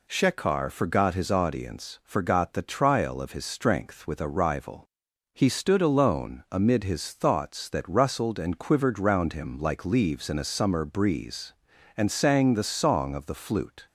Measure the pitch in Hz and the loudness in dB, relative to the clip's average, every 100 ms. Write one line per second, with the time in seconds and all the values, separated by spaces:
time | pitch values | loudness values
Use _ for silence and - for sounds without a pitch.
0 | _ - 190 - - 71 67 - 92 101 | _ 0 0 2 0 0 -2 -4 0 4
1 | 98 87 85 95 85 69 62 53 - - | 2 0 0 2 2 -2 -10 -12 -14 -16
2 | _ 107 92 90 87 - - - 139 135 | _ -4 2 2 2 -4 -8 0 2 2
3 | 73 64 67 73 - - 123 76 - - | 0 -4 -8 -8 -10 -2 0 0 -2 -12
4 | - 76 78 78 82 71 - - - _ | -8 -4 -4 0 0 0 -6 -16 -20 _
5 | _ _ _ - 131 - - 196 165 139 | _ _ _ 2 2 2 2 2 4 4
6 | 135 73 58 64 - 95 107 123 101 80 | 4 2 -4 -12 -6 2 4 4 0 -4
7 | - - 151 87 71 - - 76 - 95 | -6 -2 0 0 -2 -10 -6 -6 -2 2
8 | 135 - 117 101 85 - - 151 135 98 | 2 0 -4 -2 -4 -4 0 2 2 2
9 | 98 95 82 78 69 65 76 73 87 127 | 2 2 0 -4 -8 -4 -4 -2 0 2
10 | 90 69 - 76 69 - 104 85 76 98 | 2 -2 -4 -4 -4 -2 0 0 -2 0
11 | 104 69 57 - - _ _ _ - - | 0 0 -6 -12 -14 _ _ _ -14 -2
12 | 104 - 151 139 131 107 104 - 160 95 | -2 2 4 4 4 2 0 0 2 2
13 | 69 69 71 - - 104 62 - - | -2 -6 -8 -12 -4 -2 -4 -12 -20